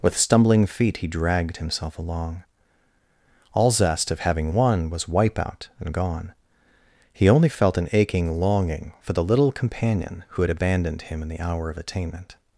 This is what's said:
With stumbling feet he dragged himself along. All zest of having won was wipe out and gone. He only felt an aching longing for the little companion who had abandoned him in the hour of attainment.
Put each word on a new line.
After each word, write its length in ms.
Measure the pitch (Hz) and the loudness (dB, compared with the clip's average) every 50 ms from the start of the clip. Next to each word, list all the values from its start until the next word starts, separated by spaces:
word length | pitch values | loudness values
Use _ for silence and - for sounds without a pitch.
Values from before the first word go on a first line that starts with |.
With 160 | - 87 - | 2 0 2
stumbling 480 | - - - 117 117 113 113 113 107 104 | 0 2 4 6 6 6 6 6 4 4
feet 320 | - - - 120 110 - | 2 0 -2 -2 -2 0
he 100 | - - | -4 -8
dragged 500 | 80 80 80 80 85 90 90 85 82 82 | -6 -4 -2 0 0 0 0 0 -2 -6
himself 400 | - 82 78 - - 85 82 - | -8 -8 -6 -6 -6 -8 -8 -8
along. 460 | - 82 80 85 82 82 82 82 90 - _ _ _ _ _ _ _ _ _ _ _ _ _ _ _ _ _ _ _ _ _ - | -8 -8 -6 -6 -6 -6 -6 -8 -12 -16 _ _ _ _ _ _ _ _ _ _ _ _ _ _ _ _ _ _ _ _ _ 0
All 180 | 101 110 123 | 2 2 4
zest 400 | 113 - 101 85 80 - - - | 4 4 2 2 2 0 -2 -4
of 100 | 80 - | -6 -2
having 320 | - 87 82 80 78 78 85 | 0 0 0 0 -2 0 2
won 360 | 110 127 127 110 90 80 80 | 2 2 4 2 0 -2 -4
was 180 | 85 82 - | -6 -8 -8
wipe 300 | - 80 92 110 110 - | -2 0 2 2 2 0
out 320 | - - - - _ - - _ - | -2 -6 -6 -8 _ -20 -20 _ -12
and 140 | - - - | -10 -6 -4
gone. 400 | 92 90 92 82 80 85 87 - _ _ _ _ _ _ _ _ _ _ _ _ _ _ _ _ | -2 -2 -2 -4 -6 -8 -12 -16 _ _ _ _ _ _ _ _ _ _ _ _ _ _ _ _
He 160 | - 98 95 | 4 6 6
only 200 | 117 151 165 147 | 6 6 4 2
felt 280 | - - 104 95 87 | 2 2 2 2 2
an 120 | 90 87 78 - | 0 -2 2 2
aching 460 | 107 104 - - 90 85 82 80 82 | 2 2 2 0 -2 -2 0 -2 0
longing 540 | 90 98 101 101 92 85 78 80 80 80 - _ | 0 2 2 2 0 -2 -4 -6 -8 -14 -18 _
for 120 | _ - 92 | _ -4 -2
the 100 | 87 85 | -2 2
little 280 | 90 113 131 143 135 | 2 4 4 4 2
companion 720 | - - - 113 - - - 113 110 92 - - - 90 - _ | 0 -2 -4 -4 -2 -2 -2 0 0 0 -2 -6 -10 -14 -16 _
who 120 | - - | -2 -2
had 100 | 90 85 | 0 0
abandoned 540 | 82 82 92 92 92 90 85 82 78 80 | 0 0 0 0 2 0 0 -2 -4 -6
him 200 | - - 82 78 | -8 -10 -8 -8
in 60 | 80 80 | -8 -8
the 120 | 82 80 | -8 -6
hour 280 | 85 87 85 82 82 80 | -4 -4 -4 -4 -4 -6
of 60 | 78 | -8
attainment. 600 | 85 82 - - 98 90 82 80 87 95 - - _ _ _ _ | -8 -12 -8 -6 -6 -6 -6 -8 -12 -16 -18 -20 _ _ _ _